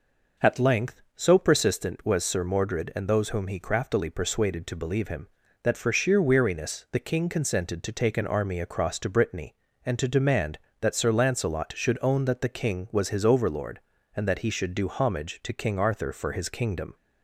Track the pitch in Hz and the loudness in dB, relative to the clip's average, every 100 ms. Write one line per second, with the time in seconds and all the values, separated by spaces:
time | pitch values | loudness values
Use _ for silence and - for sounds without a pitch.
0 | _ _ _ _ 110 - 131 113 123 - | _ _ _ _ 2 4 2 2 -2 -10
1 | _ - - 185 - - 104 - 92 - | _ -2 6 6 6 4 4 0 -6 -4
2 | - 95 - 95 90 98 98 85 85 98 | 0 0 0 -2 0 0 0 -2 -4 -6
3 | 98 107 104 107 95 98 - 110 135 110 | 0 2 2 -4 -4 -8 -2 -4 0 -2
4 | 80 - 90 - 101 85 85 85 82 104 | -2 -4 -4 0 0 -2 -8 -8 -4 -4
5 | 101 76 - _ _ _ 120 - 123 - | -4 -8 -10 _ _ _ -2 0 0 0
6 | - 202 143 131 117 82 76 - _ - | 2 4 6 4 2 -2 -8 -10 _ -6
7 | - 160 170 170 147 104 85 85 - - | -2 -2 -2 -2 0 -2 -2 -6 -8 -2
8 | 117 110 87 104 101 87 85 - 82 - | 0 0 0 0 0 -4 -4 -2 -2 -2
9 | 107 95 - 87 - _ _ _ - 123 | 0 2 2 -2 -10 _ _ _ -6 -2
10 | 127 139 139 127 76 78 _ _ 107 - | 2 2 2 2 0 -6 _ _ -2 2
11 | 120 110 131 123 87 80 78 - - 123 | 2 4 2 0 -2 -2 -6 -2 -2 0
12 | 131 135 131 123 127 - 117 90 95 104 | 0 2 0 -2 -4 -2 -2 -2 -2 -2
13 | 98 104 110 127 104 73 60 60 _ _ | 0 2 4 4 2 -2 -8 -12 _ _
14 | _ - 101 90 113 - 95 92 95 - | _ -4 -2 0 -2 -2 -4 -2 -4 0
15 | 135 85 78 - - - 117 95 104 101 | 0 0 -8 -10 -10 -4 -4 0 0 0
16 | 67 - 76 90 85 - 117 82 78 - | -6 -4 -4 -4 -6 -4 -4 -2 -8 -14
17 | _ _ | _ _